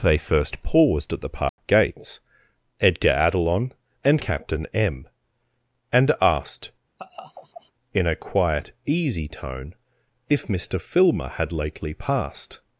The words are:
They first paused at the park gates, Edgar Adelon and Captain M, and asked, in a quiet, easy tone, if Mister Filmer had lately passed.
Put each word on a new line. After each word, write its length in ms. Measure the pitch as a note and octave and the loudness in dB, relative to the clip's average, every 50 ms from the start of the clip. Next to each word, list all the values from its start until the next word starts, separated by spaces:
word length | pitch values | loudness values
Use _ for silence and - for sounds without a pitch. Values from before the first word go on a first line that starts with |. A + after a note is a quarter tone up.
They 160 | - F2+ D#2+ | 4 4 4
first 460 | D2+ - - E2+ D2+ C#2 - - - - | 4 2 2 2 2 2 0 -8 -8 -6
paused 500 | - - D#3+ E3 B2+ E2+ D2 - - E2 | 2 4 4 4 4 2 -2 -2 -4 -8
at 80 | D2 | -6
the 80 | - C#2 | -6 -10
park 360 | - - C#2+ C2+ _ _ _ | -6 -4 -4 -4 _ _ _
gates, 540 | - G2 A2 F#2+ B1+ - - - - - - _ _ _ _ _ _ _ _ _ _ _ _ | 2 4 4 4 2 -2 -12 -16 -16 -18 -18 _ _ _ _ _ _ _ _ _ _ _ _
Edgar 360 | A2 F#2+ E2+ - - E2 C2 | 2 2 2 4 2 2 2
Adelon 560 | C#2+ D#2 E2+ E2+ F#2 E2 E2 E2+ G2 A#2+ C3 - _ _ _ _ _ | 4 2 2 2 0 0 0 0 -2 -2 -6 -8 _ _ _ _ _
and 220 | _ C#3 D3+ D3+ | _ 2 2 2
Captain 460 | - - E2+ C#2+ - - D#2+ D2+ D#2 - | 0 -2 -4 -4 -2 -4 -4 -4 -4 -4
M, 360 | - G#2 A2 F2+ C#2+ C2 C2+ _ _ _ _ _ _ _ _ _ _ _ _ _ _ _ _ _ | -2 0 0 0 -2 -6 -12 _ _ _ _ _ _ _ _ _ _ _ _ _ _ _ _ _
and 200 | - B2 C3+ C#3+ - - | 2 2 4 4 2 4
asked, 500 | F#2 F2+ D#2+ C#2+ - - - - - - _ _ _ _ _ _ - - _ - - - _ - - _ _ - _ _ _ _ _ _ _ | 4 4 4 2 -4 -8 -12 -12 -14 -16 _ _ _ _ _ _ -20 -18 _ -20 -20 -18 _ -20 -20 _ _ -20 _ _ _ _ _ _ _
in 120 | G2+ F2 | 0 0
a 100 | E2+ D#2+ | 0 -2
quiet, 560 | - - - - G2+ F2+ E2 D2+ D2+ - - - _ _ | -4 -8 -2 0 0 2 2 0 -2 -4 -8 -20 _ _
easy 420 | - C#3 C#3 E3+ C#3 G2+ E2+ D2+ | -2 -2 0 0 -2 -2 -4 -6
tone, 460 | D2 - - - C2+ C2 C2 C2 F2 - _ _ _ _ _ _ _ _ _ _ _ | -6 -8 -10 -10 -8 -8 -8 -10 -12 -16 _ _ _ _ _ _ _ _ _ _ _
if 200 | D3 C#3+ - - | -2 -2 0 -4
Mister 280 | G2+ F2+ - - - | -4 -4 -2 -4 -4
Filmer 520 | F2+ - - - F3 F#3 - A2+ E2+ C2 B1+ | -6 -6 -2 2 4 4 4 2 0 -4 -6
had 220 | - - E2 D#2 | -4 -4 -4 -2
lately 440 | E2+ D#2 D2+ D2+ - - - D#2 D#2+ | -2 -4 -4 -4 -6 -6 -8 -8 -8
passed. 640 | _ - - C#3 B2+ E2 C#2 - - - - - - _ _ _ | _ -4 -2 -2 -2 -2 -4 -8 -12 -12 -12 -12 -16 _ _ _